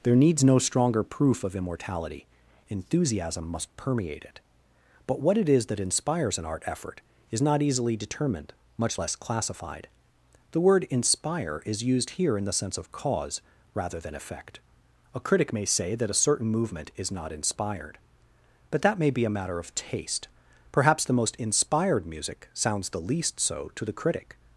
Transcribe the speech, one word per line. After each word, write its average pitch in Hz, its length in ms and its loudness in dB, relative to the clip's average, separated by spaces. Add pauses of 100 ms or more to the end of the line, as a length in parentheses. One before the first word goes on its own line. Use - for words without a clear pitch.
There 120 120 6
needs 147 280 8
no 131 140 10
stronger 123 460 2
proof 135 400 2
of 95 120 -6
immortality." 85 720 -6 (420)
Enthusiasm 98 800 -2
must - 260 -8
permeate 92 480 -4
it, - 160 -20 (680)
but 131 140 -2
what 180 180 4
it 196 120 2
is 127 160 6
that 104 140 -6
inspires 113 580 -2
an 85 80 -8
art 80 200 -6
effort - 360 -8 (280)
is 113 120 -2
not 147 200 4
easily 123 360 0
determined 104 560 -4 (240)
much 113 200 0
less 82 200 -4
classified. 95 720 -6 (640)
The 165 100 0
word 190 240 6
"inspire" 123 800 -2
is 107 180 -4
used 127 280 0
here 151 260 2
in 101 80 -2
the 98 80 -2
sense - 240 -4
of - 160 -10
cause 78 480 -4 (320)
rather 90 260 -4
than 78 160 -10
effect. - 460 -14 (520)
A 131 60 -8
critic 180 340 2
may 107 140 -2
say 92 300 0
that 117 160 -2
a - 100 2
certain 147 260 2
movement 110 480 -2
is 95 160 -6
not 80 200 -6
inspired. 78 680 -6 (720)
But 156 140 -2
that 202 160 4
may 151 100 4
be 120 160 2
a 107 100 0
matter 92 220 -4
of - 160 -8
taste - 540 -6 (440)
perhaps 151 340 4
the 127 140 2
most 113 180 0
inspired 131 680 0
music 78 480 -10
sounds 104 360 -2
the 87 120 -4
least 131 380 -2
so 73 340 -4
to - 100 -6
the 107 100 -4
critic. - 440 -4 (180)